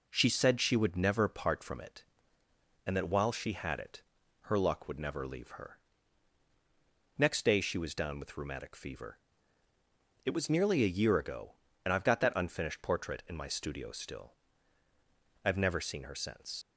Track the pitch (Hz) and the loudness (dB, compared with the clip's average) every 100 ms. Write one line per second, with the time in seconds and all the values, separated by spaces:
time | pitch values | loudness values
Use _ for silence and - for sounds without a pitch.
0 | _ - 127 - 131 123 - 120 107 90 | _ 2 2 6 4 4 2 4 2 2
1 | 95 107 101 - 85 78 - 69 - - | 2 4 0 2 0 0 -4 -10 -10 -16
2 | _ _ _ _ _ _ _ _ - 95 | _ _ _ _ _ _ _ _ -2 -2
3 | 90 98 110 117 - 95 87 64 - - | 2 2 2 0 -6 -4 -4 -4 -8 -16
4 | _ _ _ _ - 104 90 80 - 71 | _ _ _ _ -2 2 2 0 -6 -6
5 | 73 71 65 65 60 - - - _ _ | -6 -4 -6 -8 -12 -14 -16 -18 _ _
6 | _ _ _ _ _ _ _ _ _ _ | _ _ _ _ _ _ _ _ _ _
7 | _ - 151 - - 104 - 95 80 - | _ 2 2 4 4 4 2 -2 -4 -2
8 | 76 71 69 - 71 65 - - 73 65 | -4 -4 -8 -8 -8 -8 -10 -12 -12 -10
9 | 57 - _ _ _ _ _ _ _ _ | -14 -16 _ _ _ _ _ _ _ _
10 | _ _ - 160 151 160 202 175 104 90 | _ _ -4 -2 0 2 4 4 4 4
11 | 110 87 69 62 53 - _ _ 92 95 | 4 4 2 -8 -12 -18 _ _ 0 2
12 | 120 117 127 - 87 - 80 - - 87 | 4 4 4 2 -2 -2 -4 -4 -2 -2
13 | - 67 - 82 71 - 78 69 57 - | -2 -8 -8 -10 -6 -6 -6 -6 -10 -10
14 | - 60 - _ _ _ _ _ _ _ | -10 -12 -14 _ _ _ _ _ _ _
15 | _ _ _ _ 98 95 95 82 - 73 | _ _ _ _ 0 2 0 0 -6 -10
16 | 67 69 - - - - - | -10 -10 -10 -12 -14 -14 -14